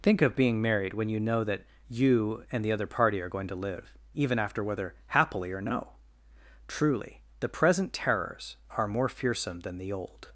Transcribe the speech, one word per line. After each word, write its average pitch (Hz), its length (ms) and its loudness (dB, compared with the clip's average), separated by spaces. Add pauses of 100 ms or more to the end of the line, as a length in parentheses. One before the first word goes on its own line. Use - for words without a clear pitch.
Think 208 200 4
of 143 140 4
being 120 260 2
married 104 320 0
when 107 160 -2
you 110 100 -2
know 113 240 0
that 101 200 -2 (240)
you 117 640 2
and 110 140 -2
the 107 60 2
other 104 160 0
party 104 340 2
are 90 80 -8
going 95 200 -4
to 98 60 -6
live 92 380 -8 (200)
even 127 260 0
after 104 240 -2
whether 101 320 -4 (120)
happily 110 440 0
or 95 100 -6
no! - 320 -4 (760)
Truly, - 560 -2 (160)
the 117 100 -2
present 175 440 2
terrors - 640 -2 (140)
are 110 160 0
more 120 220 0
fearsome 98 520 -4
than 90 160 -8
the 92 140 -8
old! - 440 -10